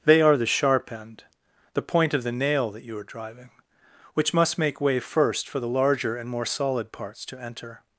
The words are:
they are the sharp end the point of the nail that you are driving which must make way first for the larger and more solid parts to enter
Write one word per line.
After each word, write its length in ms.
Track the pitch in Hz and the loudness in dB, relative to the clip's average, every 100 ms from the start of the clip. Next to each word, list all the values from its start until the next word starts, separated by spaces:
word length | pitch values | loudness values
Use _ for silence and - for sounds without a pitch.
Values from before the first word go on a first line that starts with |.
they 160 | 151 160 | 6 8
are 160 | 156 | 8
the 120 | 143 113 | 4 2
sharp 440 | - 139 131 - | 0 2 2 0
end 340 | 113 110 113 _ _ _ _ _ | -14 -14 -20 _ _ _ _ _
the 60 | - | -8
point 320 | - 170 160 | 0 2 2
of 80 | 139 | 0
the 80 | 120 | -2
nail 400 | 123 139 147 117 | -2 0 0 -2
that 120 | 104 | -6
you 140 | 120 107 | -10 -12
are 60 | |
driving 480 | 101 117 110 120 123 _ _ _ _ _ - | -10 -12 -12 -14 -20 _ _ _ _ _ -4
which 180 | - 151 | -2 0
must 240 | 170 170 - | 2 2 2
make 240 | 151 - | -2 0
way 180 | 143 131 | 0 0
first 480 | - 160 135 104 - | 0 2 2 2 -6
for 120 | 139 | -6
the 100 | 120 | -2
larger 480 | 131 139 135 113 120 | 0 2 2 -2 -6
and 140 | 120 | -6
more 160 | 120 120 | -6 -4
solid 460 | - 139 131 107 | -2 -2 -2 -6
parts 340 | - 101 - - | -10 -12 -12 -16
to 160 | 131 | -12
enter 400 | 120 120 117 113 _ | -12 -12 -14 -18 _